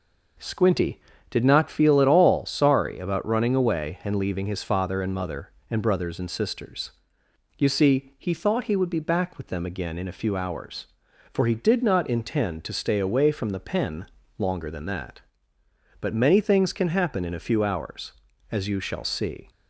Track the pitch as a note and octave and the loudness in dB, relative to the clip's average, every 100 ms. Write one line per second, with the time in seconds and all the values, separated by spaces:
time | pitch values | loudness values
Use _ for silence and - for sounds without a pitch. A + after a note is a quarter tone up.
0 | _ _ _ _ - - F#3 - D#2+ - | _ _ _ _ -14 2 4 4 0 -2
1 | _ - _ B2 B2+ C#3+ D#3 - D3+ C#3+ | _ -20 _ 2 4 4 2 2 4 6
2 | C3+ E3 D#3+ E2+ - - C#3+ B2+ D2 G1+ | 6 6 6 4 -2 0 2 4 0 -4
3 | F#2 G2 - A2 A#2 C3 B2 E2+ D2+ F2 | -4 -4 0 0 2 2 2 0 -4 -6
4 | G#2 G2+ G2 F#2+ G2 G2+ - G2 F#2 F#2+ | -4 -2 0 -2 -4 -6 -2 0 0 -2
5 | F#2+ F#2+ F2+ C#2+ - _ _ A2 A2 F#2 | -2 -4 -4 -8 -10 _ _ -2 0 0
6 | F2 E2+ F2+ - G#2 - - - - _ | -2 -6 -8 -4 -6 -6 -12 -12 -12 _
7 | _ _ _ _ _ _ C#3 - D3 C3+ | _ _ _ _ _ _ 0 4 4 4
8 | - _ - E3 G#3 A#3+ A#3 G3+ F3+ E3 | -2 _ -6 -2 0 0 0 0 0 -2
9 | D#3 E3+ F3+ - - F#2 F2 F#2 E2+ E2 | 0 -2 -2 -8 -6 -4 -4 -4 -4 -4
10 | F#2 - A2 F#2+ F#2 E2 - - - _ | -6 -4 -2 -2 -2 -6 -8 -14 -16 _
11 | _ _ _ - A#2 A#2 G#3 A#3+ A#3 F#3 | _ _ _ 0 0 2 2 2 2 2
12 | - A#2 A#2 D3+ G2+ D#2+ - - - G#2 | 2 -2 0 -2 0 -2 -6 -6 -2 0
13 | F#2+ A#2+ D3+ C#3+ A2+ F#2 - F#3+ A2 D#2 | 0 2 2 0 -4 -4 -4 -2 -2 -6
14 | E2+ _ _ - F#2+ F2+ D#2 D#2+ E2 F#2 | -12 _ _ -4 -2 -2 -6 -8 -6 -6
15 | B1 - _ _ _ _ _ _ _ - | -8 -18 _ _ _ _ _ _ _ -8
16 | G2+ A2 C3 G3+ G#3 G3 F#3 - F3+ F3+ | -4 0 4 4 4 2 2 0 -2 0
17 | F3 F#2+ F2 E2+ - A2 G#2 F2+ B1+ - | -2 -2 -4 -4 0 0 2 -2 -6 -12
18 | - _ _ _ _ G#2+ F#2+ G2 - - | -16 _ _ _ _ -4 -2 -4 -4 -6
19 | - - G2 - - _ | -6 -4 -4 -6 -16 _